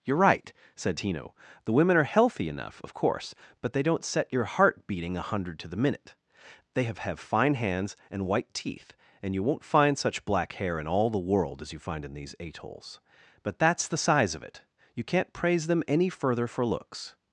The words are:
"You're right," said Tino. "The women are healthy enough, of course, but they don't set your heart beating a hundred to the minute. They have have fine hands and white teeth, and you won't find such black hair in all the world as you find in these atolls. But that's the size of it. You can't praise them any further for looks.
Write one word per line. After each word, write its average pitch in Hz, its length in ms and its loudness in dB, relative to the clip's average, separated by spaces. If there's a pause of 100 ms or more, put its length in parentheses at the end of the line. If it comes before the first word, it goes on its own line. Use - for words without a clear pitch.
"You're 135 140 0
right," 180 340 4 (240)
said 90 220 -2
Tino. 80 400 -4 (300)
"The 110 80 0
women 170 240 6
are 151 80 6
healthy 214 420 2
enough, 69 380 -8
of - 80 -16
course, - 420 -2 (260)
but 120 120 -6
they 135 100 0
don't 160 220 0
set - 280 -2
your 123 120 0
heart - 420 2
beating 90 300 -4
a 82 120 -6
hundred 87 320 -4
to - 60 -12
the 90 160 -2
minute. - 320 -2 (580)
They 127 120 -2
have 110 140 -6
have 85 200 -6
fine 131 360 2
hands 98 420 -2 (120)
and 98 160 -4
white 98 300 -2
teeth, - 380 -10 (280)
and 95 140 -4
you 95 80 0
won't 131 220 -2
find 143 340 4
such - 260 -4
black 92 280 0
hair 87 260 -4
in 76 80 -6
all 101 240 2
the 107 80 0
world 87 420 0
as 78 120 -10
you 76 80 -12
find 78 240 -6
in 69 80 -12
these 71 260 -12
atolls. - 600 -14 (420)
But 104 160 -6
that's 165 300 2
the 165 80 -2
size 127 380 2
of 73 80 -12
it. - 200 -18 (320)
You 117 80 -6
can't - 300 0
praise 170 340 0
them 170 220 2
any 175 200 4
further 120 380 0
for 123 180 -2
looks. - 520 -4 (160)